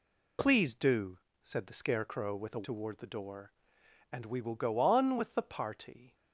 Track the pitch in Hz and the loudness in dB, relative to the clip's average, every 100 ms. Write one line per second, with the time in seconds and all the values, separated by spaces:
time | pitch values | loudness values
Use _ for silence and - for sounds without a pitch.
0 | _ _ _ - 269 262 151 - 139 120 | _ _ _ 0 6 6 4 4 4 4
1 | 95 90 _ _ - 123 95 - - 113 | 0 -8 _ _ -6 -6 -4 -4 0 0
2 | 110 - 104 101 110 120 101 110 107 101 | -2 -4 -4 -4 -6 -8 -6 -6 -6 -8
3 | 98 110 98 98 101 _ _ _ _ _ | -8 -8 -8 -10 -14 _ _ _ _ _
4 | _ 117 113 123 117 113 123 110 147 240 | _ -12 -6 -6 -4 -2 0 2 4 4
5 | 262 254 - - - - 110 - - - | 2 0 -2 -4 -4 -8 -6 -8 -14 -18
6 | 127 _ _ | -20 _ _